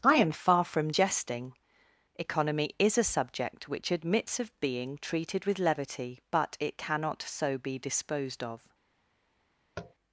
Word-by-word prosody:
I 275 +4 +9
am 165 - +6
far 175 +3 +5
from 155 -2 -1
jesting. 130 -8 +1 0.6
Economy 150 -1 0
is 210 +3 +5
a 235 - +6
subject - - -1
which - - -4
admits 175 +9 +1
of 245 -1 -6
being 130 0 -2
treated 165 +5 -3
with 200 -1 +1
levity, 140 -6 -1
but 160 -3 +1
it 150 - -3
cannot 155 0 -2
so 140 -3 -2
be 130 +1 -5
disposed 135 -1 -2
of. 115 -2 -8
155 Hz, 135 wpm, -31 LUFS, 135-175 Hz, 0.6 s, I